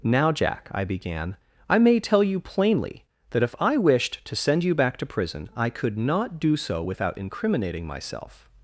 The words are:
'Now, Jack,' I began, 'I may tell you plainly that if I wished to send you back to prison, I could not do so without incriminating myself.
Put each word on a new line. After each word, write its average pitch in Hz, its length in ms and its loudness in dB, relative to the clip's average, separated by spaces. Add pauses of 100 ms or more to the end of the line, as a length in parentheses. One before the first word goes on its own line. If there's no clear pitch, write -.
'Now, 135 280 2
Jack,' - 400 -2
I 98 120 -2
began, 90 540 -4 (320)
'I 202 100 4
may 233 200 6
tell 208 240 2
you 190 160 0
plainly 190 640 0 (260)
that 117 120 2
if 120 160 -2
I 247 180 2
wished 151 480 2
to - 100 -8
send 156 280 2
you 175 120 0
back 127 220 2
to - 80 -6
prison, 85 500 -4
I 117 140 0
could 113 280 -2
not 165 420 -2
do 151 180 2
so 82 260 -4
without 90 360 -2
incriminating 98 680 -2
myself. - 640 -12 (140)